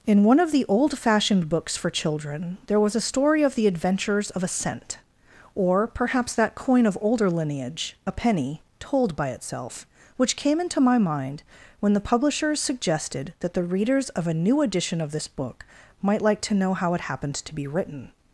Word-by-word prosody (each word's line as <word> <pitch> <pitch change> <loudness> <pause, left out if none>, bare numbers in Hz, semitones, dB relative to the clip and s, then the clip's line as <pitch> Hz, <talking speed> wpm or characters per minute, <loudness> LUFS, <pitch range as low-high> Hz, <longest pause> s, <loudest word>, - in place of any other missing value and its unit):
In 205 -2 +7
one 245 +8 +8
of 350 -2 +2
the 275 -6 +3
old 275 +9 +2
fashioned 210 -6 +3
books 160 0 -2
for 175 - -3
children 155 +2 -4
there 210 0 +2
was 210 +1 +2
a 230 - +1
story 295 +7 +3
of 275 -2 +3
the 225 -5 +2
adventures 200 +3 0
of 185 - -6
a 185 - -1
cent - - -5 0.6
(or 195 +3 +2
perhaps 245 +1 -1
that 225 -2 +1
coin 250 -3 +4
of 205 - +1
older 210 -2 +2
lineage, 150 -4 -4
a 190 - -3
penny) 160 - -1 0.2
told 265 -4 0
by - - -3
itself, - - -9 0.3
which 255 -2 +2
came 295 +4 +1
into 345 -3 -2
my 250 -2 +6
mind 150 - -2 0.4
when 205 0 +3
the 205 - +3
publishers 295 +6 +1
suggested 185 - -3
that 175 -1 -3
the 180 -1 -2
readers 230 +9 0
of 180 -3 -3
a 170 - -1
new 220 - +2
edition 180 - -1
of 155 -1 -6
this 155 0 -5
book 130 -5 -10 0.4
might 200 +1 +1
like 215 -1 +3
to 215 - -2
know 190 -1 +2
how 175 -2 -1
it 175 - -2
happened 140 +2 -6
to - - -7
be 145 -2 -6
written. 145 - -6
200 Hz, 195 wpm, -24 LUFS, 170-245 Hz, 0.6 s, one